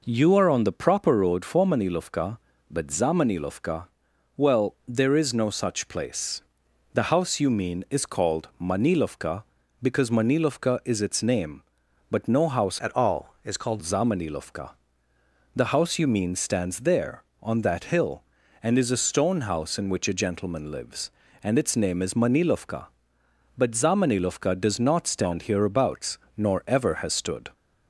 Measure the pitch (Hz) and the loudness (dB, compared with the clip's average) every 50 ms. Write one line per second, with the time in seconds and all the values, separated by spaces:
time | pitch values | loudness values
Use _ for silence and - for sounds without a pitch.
0 | _ 131 117 117 143 170 196 202 190 175 143 120 107 101 - _ - 170 185 202 | _ -2 0 4 4 6 6 6 6 4 4 4 2 0 0 _ 2 2 2 4
1 | - 170 131 104 95 90 87 90 - - - 170 190 190 165 123 98 92 87 82 | 4 2 4 4 4 2 2 0 -4 0 2 2 2 4 2 0 0 -2 -2 -4
2 | - - - 85 80 95 117 - _ _ _ _ _ _ - 82 78 71 71 78 | -6 -6 -4 -4 -4 -4 -6 -12 _ _ _ _ _ _ -6 -6 -6 -4 -2 0
3 | 113 143 175 180 147 117 98 82 73 71 - - - - 80 80 87 _ _ _ | 0 2 2 2 2 2 0 -2 -4 -6 -8 -8 -6 -6 -6 -6 -8 _ _ _
4 | _ _ _ _ _ _ _ - 143 143 131 110 104 95 _ _ _ - 120 127 | _ _ _ _ _ _ _ 2 2 4 4 4 2 0 _ _ _ -6 0 2
5 | 135 135 143 156 156 131 117 113 110 104 - - - 92 - - - _ - 90 | 2 4 4 2 2 0 0 0 0 0 -2 -4 -4 -4 -4 -6 -10 _ -6 -6
6 | 71 62 - - - - - - _ _ _ _ _ _ _ _ _ _ - 123 | -6 -6 -8 -8 -8 -8 -8 -10 _ _ _ _ _ _ _ _ _ _ -2 -2
7 | 110 - 156 175 185 - - - 147 139 120 101 92 90 87 90 95 _ 135 143 | 2 2 2 2 2 0 -2 0 0 2 2 0 0 -2 -4 -6 -6 _ -4 -4
8 | - - - - 90 82 80 80 - - _ _ 87 90 92 95 113 160 185 160 | -4 -4 -2 0 2 2 2 -2 -6 -10 _ _ -2 -2 0 2 2 2 2 2
9 | 113 90 - _ - 78 82 104 - _ _ _ _ _ _ _ 123 131 123 - | 0 -2 -4 _ -6 -6 -6 -6 -10 _ _ _ _ _ _ _ -4 -2 0 0
10 | 135 113 117 113 110 120 143 165 160 147 - - - 131 123 - _ 127 120 101 | 0 2 2 2 2 2 2 2 0 -2 -4 -2 -2 0 0 0 _ -4 -2 -2
11 | 104 98 - - 113 110 127 110 85 76 71 - _ _ _ _ _ _ _ _ | -2 -2 -2 -2 0 2 0 0 -2 -4 -10 -16 _ _ _ _ _ _ _ _
12 | _ _ - 104 - - 113 139 165 160 131 127 104 95 - - - 107 - 127 | _ _ -4 -2 0 2 2 2 2 2 2 0 0 0 -2 -4 -6 -4 0 0
13 | 123 104 87 71 - - _ _ _ 110 101 - - 123 113 104 78 82 98 98 | 2 2 0 -2 -6 -12 _ _ _ -10 -10 -6 -4 -4 -6 -4 -4 -2 0 2
14 | 117 120 104 90 85 78 73 69 - - _ - 67 65 - _ _ _ _ _ | 2 2 0 0 -4 -6 -6 -8 -10 -12 _ -14 -14 -14 -16 _ _ _ _ _
15 | _ _ _ _ _ _ _ _ _ _ _ 127 123 - - 143 170 170 - - | _ _ _ _ _ _ _ _ _ _ _ 0 0 2 2 2 2 2 0 0
16 | 160 139 110 101 92 87 92 - - - 104 92 90 92 92 - 123 165 180 131 | 2 2 2 2 0 0 -2 -4 -2 -2 -2 -2 -2 -4 -6 -2 0 0 2 2
17 | 76 65 - - _ _ _ _ - 107 113 113 107 98 85 85 - - 165 175 | 0 -4 -8 -14 _ _ _ _ -4 -2 -2 0 2 0 0 0 -4 -2 0 0
18 | 143 85 67 - _ _ _ _ _ _ _ _ - 113 120 131 127 117 127 117 | 0 -2 -4 -10 _ _ _ _ _ _ _ _ -2 2 2 2 2 2 0 -2
19 | - - - 147 143 175 190 170 123 98 87 80 78 - - - 101 98 92 90 | -2 0 0 2 0 2 0 -2 -2 -2 -4 -4 -4 -6 -6 -6 -2 -2 -2 -2
20 | - - 95 87 104 92 87 - - 90 85 78 76 76 73 65 60 58 - - | -2 -2 -2 -2 -2 -2 -4 -6 -8 -8 -6 -8 -8 -8 -10 -10 -12 -12 -12 -12
21 | - - _ _ _ _ _ _ - 104 110 143 156 - - 117 101 92 87 87 | -12 -12 _ _ _ _ _ _ -4 0 0 2 0 0 0 2 2 2 2 0
22 | 92 92 - 113 120 120 123 151 180 160 110 - - - - 65 - - _ _ | -2 -2 0 2 2 4 4 2 2 2 0 0 -2 -10 -10 -10 -10 -16 _ _
23 | _ _ _ _ _ _ _ _ _ _ _ - 127 120 113 117 147 156 190 208 | _ _ _ _ _ _ _ _ _ _ _ -2 -2 0 2 2 2 2 4 4
24 | 196 147 110 95 87 90 - - - 98 92 92 98 107 101 - 117 139 160 170 | 4 2 2 2 2 -2 -4 -2 -2 -2 0 2 0 0 0 2 2 2 2 0
25 | - - - - 107 87 85 85 - - 104 101 104 101 101 131 131 95 65 - | 0 -4 -2 -2 -2 -2 -2 -4 -2 -2 0 2 2 2 2 2 0 0 -2 -6
26 | - - - _ _ _ _ - 104 104 95 90 - - 123 135 123 92 78 - | -10 -12 -12 _ _ _ _ -2 0 0 0 0 0 0 0 0 2 0 -2 -2
27 | - 80 - - - - 76 58 60 - _ _ _ _ _ _ _ | -4 -4 -6 -4 -4 -6 -6 -6 -10 -18 _ _ _ _ _ _ _